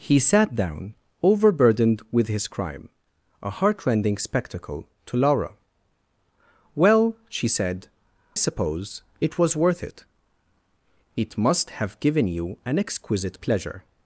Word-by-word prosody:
He 145 - +4
sat 205 - +4
down, 95 0 -5 0.3
overburdened 130 - +5
with 120 -2 +2
his 105 -2 -2
crime, 90 -8 -8 0.5
a 100 - -5
heartrending 115 - 0
spectacle - - -6 0.2
to - - -8
Laura." 140 +3 +2 1.2
Well," 220 +6 +5
she 120 - -2
said," 90 -4 -2 0.5
suppose 95 +7 -3 0.2
it 155 0 -1
was 170 -2 +3
worth 175 +3 +1
it. - - -12 1.1
It - - -5
must - - +2
have 105 -1 -6
given 150 -4 +2
you 85 +2 -6
an 130 +9 0
exquisite 95 - -4
pleasure." - - -4
115 Hz, 120 wpm, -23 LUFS, 100-165 Hz, 1.2 s, overburdened